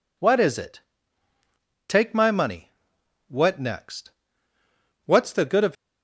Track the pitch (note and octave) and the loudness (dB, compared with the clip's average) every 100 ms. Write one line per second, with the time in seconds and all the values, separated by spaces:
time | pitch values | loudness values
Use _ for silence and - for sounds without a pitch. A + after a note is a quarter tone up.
0 | _ _ G3 B3 F3 G#2+ F#2+ - _ _ | _ _ 0 2 0 -2 -14 -18 _ _
1 | _ _ _ _ _ _ _ _ - G3 | _ _ _ _ _ _ _ _ -2 0
2 | A3+ A3 A3 G3+ C3+ F2 _ _ _ _ | 0 0 0 0 -4 -6 _ _ _ _
3 | _ _ _ B2+ E3+ D#3+ B2+ G2 - - | _ _ _ 0 0 0 -8 -8 -14 -20
4 | - _ _ _ _ _ _ _ _ _ | -20 _ _ _ _ _ _ _ _ _
5 | - G3 - - C#3+ G3 G3+ - _ _ | 2 2 2 -4 0 0 -2 -6 _ _